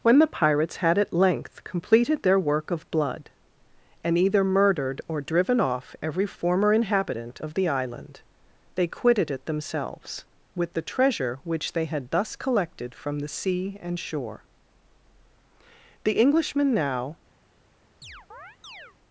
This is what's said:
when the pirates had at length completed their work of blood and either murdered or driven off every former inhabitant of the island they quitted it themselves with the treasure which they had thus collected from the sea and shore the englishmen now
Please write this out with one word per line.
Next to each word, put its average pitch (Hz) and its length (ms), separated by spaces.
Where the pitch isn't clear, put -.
when 233 160
the 311 100
pirates 151 500
had 170 200
at 202 160
length 170 500
completed 233 600
their 196 160
work 151 320
of 165 180
blood 151 400
and 170 140
either 196 260
murdered 190 640
or 156 140
driven 180 380
off 127 420
every 160 240
former 190 480
inhabitant 185 680
of 156 120
the 190 120
island 135 540
they 180 100
quitted 233 420
it 135 180
themselves - 760
with 175 200
the 160 80
treasure 135 600
which 165 300
they 160 140
had 139 260
thus 196 240
collected 180 580
from 147 240
the 147 100
sea 190 540
and 175 160
shore 127 460
the 214 160
englishmen 285 520
now 143 460